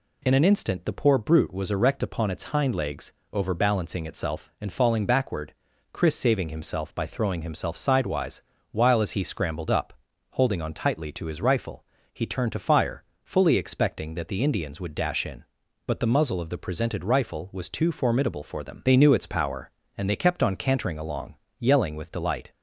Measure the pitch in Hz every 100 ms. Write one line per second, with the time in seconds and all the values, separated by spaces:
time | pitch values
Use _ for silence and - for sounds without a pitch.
0 | _ _ 131 135 170 202 - 92 - 95
1 | 147 135 107 160 90 92 98 98 123 -
2 | - - 107 92 - 147 139 92 73 71
3 | - _ _ 104 92 87 104 101 85 90
4 | 80 - 76 76 - _ 104 - 123 113
5 | 101 131 - 78 76 _ _ _ _ -
6 | 170 - 123 104 82 80 - 80 78 -
7 | 80 - 107 90 82 78 87 - - 131
8 | 110 73 67 - _ _ _ 107 123 117
9 | 104 104 85 - 87 78 82 95 - -
10 | _ _ _ - 131 92 80 - 147 104
11 | 78 - 82 78 113 135 - - _ _
12 | _ - 113 - 120 180 - 147 73 -
13 | _ _ _ 185 180 107 - - 110 -
14 | 78 80 80 95 143 113 73 73 87 78
15 | 78 - - 64 - _ _ _ - 117
16 | 117 131 156 92 82 87 - 85 117 98
17 | 95 135 - 78 90 95 - - 170 -
18 | 123 117 135 80 - 78 71 - - 131
19 | 147 113 - 87 71 65 62 _ _ -
20 | 98 104 180 - 110 92 131 131 95 78
21 | 78 71 60 - _ _ 113 139 85 76
22 | 76 87 82 69 - _